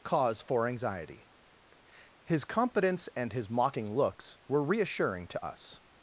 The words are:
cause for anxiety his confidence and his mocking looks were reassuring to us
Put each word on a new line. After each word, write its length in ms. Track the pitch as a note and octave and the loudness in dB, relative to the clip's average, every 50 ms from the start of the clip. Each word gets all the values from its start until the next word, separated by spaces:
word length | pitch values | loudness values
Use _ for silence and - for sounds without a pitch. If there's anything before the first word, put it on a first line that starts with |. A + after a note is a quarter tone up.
| - | -2
cause 380 | - F3 D#3 C3 A#2 A2+ - | 0 2 4 4 2 2 -2
for 260 | - - C3+ A#2 A2+ | -2 0 2 2 2
anxiety 600 | A#2+ B2 A2+ A#2+ A2 G2 F2+ D#2 D2 C2 - - - - - - - - - - - - - - - - - - - - - - | 2 0 -2 -2 -4 -4 -4 -8 -10 -14 -18 -20 -20 -20 -20 -20 -20 -20 -20 -20 -20 -20 -20 -20 -20 -20 -20 -20 -20 -20 -20 -2
his 200 | - E3 D3+ - | 0 0 0 0
confidence 600 | - - A3 B3 B3 - - F#3 F#3+ F#3 F3 - - - | 0 2 2 2 2 2 2 2 2 2 0 -4 -6 -4
and 180 | - B2 A#2 G2 | -4 -4 -2 -2
his 160 | B2+ A2 F#2+ | -4 -4 -2
mocking 440 | A#2 B2 A#2+ C3+ - C3+ A2 G#2 G#2 | 2 2 2 2 2 -2 -4 0 2
looks 460 | C3+ C3+ G2 - - - - - - - | 2 2 2 0 -4 -12 -12 -12 -14 -4
were 160 | - C3 D3 D3 | 0 0 2 2
reassuring 640 | C#3+ G3 A#3 F#3+ - - - F3 B2 F#2+ F2+ F2 - | 2 2 2 0 -2 0 0 0 0 0 -4 -8 -8
to 160 | - - - | -8 -6 -6
us 380 | D2+ - - - - - - - - - - | -6 -8 -8 -10 -10 -10 -12 -20 -20 -20 -20